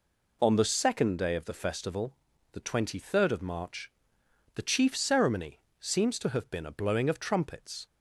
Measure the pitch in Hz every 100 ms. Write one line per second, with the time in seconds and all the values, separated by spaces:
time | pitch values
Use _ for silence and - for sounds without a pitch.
0 | _ _ _ _ 117 110 110 - 262 -
1 | 113 90 90 85 - - 92 - 98 90
2 | 120 _ _ _ _ - - 120 110 95
3 | - 196 190 104 92 85 87 - - _
4 | _ _ _ _ _ - - - 262 -
5 | - 269 175 101 80 - _ _ - -
6 | 226 - 175 120 - 87 78 - 101 107
7 | 135 160 - 196 156 - - - - _